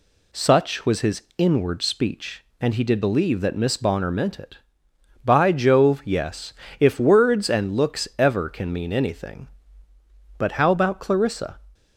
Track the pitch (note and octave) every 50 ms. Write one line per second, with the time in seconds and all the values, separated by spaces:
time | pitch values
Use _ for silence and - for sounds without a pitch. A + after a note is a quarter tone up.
0 | _ _ _ _ _ _ _ - - - C3+ E3 - - - - - B2 A2+ -
1 | - A2 G2 - _ _ _ - E3+ F3+ D#3+ A#2 F2+ F2 F2 G2 - - - _
2 | B2 G2 - _ - - - - _ _ _ _ B2 A#2+ G#2+ A2+ B2 A#2 A#2 G#2
3 | G#2 G2+ G#2 C#3 G3+ F#3 A#2 F#2 F#2+ G2 - G#2 A2+ C3+ - - A#2+ G#2 G2 G2
4 | F#2 F2 F2 G2 D#3 G3+ - - G2+ _ - - _ _ _ _ _ _ _ _
5 | _ _ _ _ - A#2 A#2+ C#3+ E3+ F#3+ F3 C#3 A#2+ C3 C3 C3+ C#3 C#3+ C#3 C3+
6 | - G2+ F#2 E2+ D2+ D#2 - - - - _ - - - - - C#3+ C3+ - -
7 | A#2+ C#3 G3 G#3+ A#3 B3 A#3+ G#3+ G3+ - B2+ G#2+ G2+ F#2+ G2 A#2 D3 D3+ - -
8 | - - _ - B2+ C#3+ A#2 G2+ D#2+ D#2 - - F#2+ F2 F2 F2 E2+ E2+ F#2+ B2+
9 | C3+ F2 D#2+ - - - G#1 G1+ - - - - _ - - - - _ _ _
10 | _ _ - - - - - - G#2+ G2+ - - C#3+ E3+ F#3 F3 F#3 F#3 G3 -
11 | - - G3 F#3+ A3 A3+ - - - - - - - - - _ _ _ _